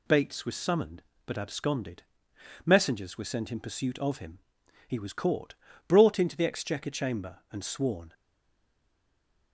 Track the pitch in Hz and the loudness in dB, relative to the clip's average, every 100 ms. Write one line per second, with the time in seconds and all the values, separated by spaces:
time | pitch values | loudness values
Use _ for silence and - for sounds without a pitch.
0 | _ 151 139 - - - - 170 80 82 | _ 4 4 -4 -8 -4 -2 -2 -2 -10
1 | _ _ - 90 101 - 147 139 90 85 | _ _ -8 -6 -6 -2 -2 -2 -4 -14
2 | _ _ _ _ - - - 190 - 107 | _ _ _ _ -20 -6 6 6 6 -2
3 | 90 - 104 120 107 113 113 - 131 - | -6 -8 -6 -4 -4 -6 -8 -6 -6 -2
4 | 139 135 82 87 _ _ _ _ - 120 | -4 -4 -10 -14 _ _ _ _ -8 -6
5 | 101 - 180 - - - - - _ 190 | -6 -2 -2 -2 -6 -20 -20 -20 _ 8
6 | 220 196 175 147 170 - - 147 147 - | 8 6 0 0 -4 -4 -6 -6 -6 -4
7 | 135 113 90 - _ 104 - - 135 90 | -2 -2 -6 -14 _ -10 -8 -2 -2 -2
8 | 85 _ _ _ _ _ _ _ _ _ | -10 _ _ _ _ _ _ _ _ _
9 | _ _ _ _ _ | _ _ _ _ _